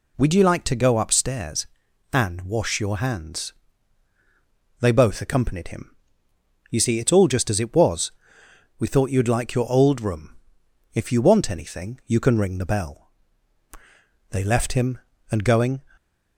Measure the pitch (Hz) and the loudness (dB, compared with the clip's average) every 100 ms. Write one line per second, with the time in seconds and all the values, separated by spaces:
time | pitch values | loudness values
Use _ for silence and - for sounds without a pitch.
0 | _ - 147 190 190 175 - 120 127 113 | _ 0 2 4 4 2 -2 0 2 2
1 | 104 - - 127 78 - - _ _ _ | 0 -2 -4 -8 -8 -8 -10 _ _ _
2 | _ 135 98 87 92 113 - - 101 104 | _ -2 -2 -4 -6 -4 -4 -4 -4 -4
3 | 131 104 78 - - _ _ _ _ _ | -4 -6 -10 -12 -12 _ _ _ _ _
4 | _ _ _ _ _ _ _ _ 120 117 | _ _ _ _ _ _ _ _ 2 4
5 | 117 - - 135 117 90 - - - _ | 4 2 -4 -2 -2 -6 -12 -14 -16 _
6 | _ _ _ _ _ _ _ 117 - 113 | _ _ _ _ _ _ _ 2 2 0
7 | 113 185 175 120 - 104 117 156 143 85 | 4 6 6 2 -2 -2 0 4 2 2
8 | - _ _ _ - _ _ _ 110 139 | -8 _ _ _ -20 _ _ _ 0 0
9 | 131 131 117 117 123 123 117 127 139 135 | 2 0 0 -2 -2 -4 0 4 4 2
10 | 104 82 80 - _ _ _ _ _ 113 | -4 -8 -14 -20 _ _ _ _ _ -6
11 | - 120 139 214 - 85 - 85 92 131 | -2 2 4 4 2 -8 -10 -12 -12 -14
12 | _ 113 139 113 98 92 92 107 82 - | _ 2 2 2 -2 -4 -4 -4 -4 -14
13 | _ _ _ _ _ _ _ - _ _ | _ _ _ _ _ _ _ -20 _ _
14 | _ _ _ 95 98 120 - 127 127 123 | _ _ _ -6 0 0 0 -2 -2 -6
15 | _ _ _ 113 98 117 123 135 _ _ | _ _ _ -2 2 2 2 -4 _ _
16 | _ _ _ | _ _ _